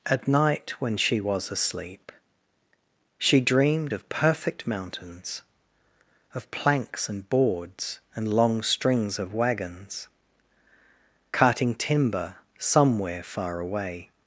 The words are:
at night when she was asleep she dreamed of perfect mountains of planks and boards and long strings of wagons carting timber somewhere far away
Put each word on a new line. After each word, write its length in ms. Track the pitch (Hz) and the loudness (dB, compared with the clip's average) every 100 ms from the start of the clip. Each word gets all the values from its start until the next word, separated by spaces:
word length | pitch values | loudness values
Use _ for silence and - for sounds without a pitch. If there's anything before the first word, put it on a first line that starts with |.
at 220 | - 131 - | 0 0 4
night 460 | 143 151 147 - - | 4 4 2 -6 -4
when 180 | 120 104 | -2 0
she 240 | - 110 | 0 0
was 320 | 101 98 - | 0 -2 -2
asleep 600 | 98 - 87 87 92 - - _ _ _ _ _ _ _ _ _ _ | -4 -4 -4 -10 -14 -20 -20 _ _ _ _ _ _ _ _ _ _
she 240 | - 139 | 4 4
dreamed 520 | 123 131 143 156 151 | 6 4 4 2 -2
of 160 | 104 _ | -6 _
perfect 580 | - 156 156 - - - | 0 0 2 -4 -4 -6
mountains 760 | 101 90 - 90 87 - - _ _ _ _ _ _ _ _ _ | -4 -6 -12 -14 -14 -12 -14 _ _ _ _ _ _ _ _ _
of 160 | 123 - | -10 -10
planks 580 | - - 143 110 - - | 0 2 2 -2 -8 -6
and 200 | 101 95 | -6 0
boards 720 | 131 131 90 87 - - - _ | 2 2 0 -8 -10 -12 -12 _
and 180 | - 110 | -6 0
long 300 | 107 117 113 | 4 4 2
strings 560 | 107 - 131 127 104 - | -2 0 2 2 0 -4
of 160 | 92 | -6
wagons 760 | 107 120 104 90 90 98 - - _ _ _ _ _ _ _ _ _ _ _ _ | -2 0 -2 -6 -10 -14 -16 -16 _ _ _ _ _ _ _ _ _ _ _ _
carting 420 | - 127 117 123 | 2 4 4 -2
timber 600 | 113 - 147 127 98 87 - _ _ | -2 0 2 2 0 -6 -12 _ _
somewhere 640 | - 151 139 110 92 87 | 2 6 6 4 -2 -6
far 380 | - - 90 87 | -8 -6 -4 -4
away 500 | 90 101 98 87 - _ | -4 -4 -6 -8 -14 _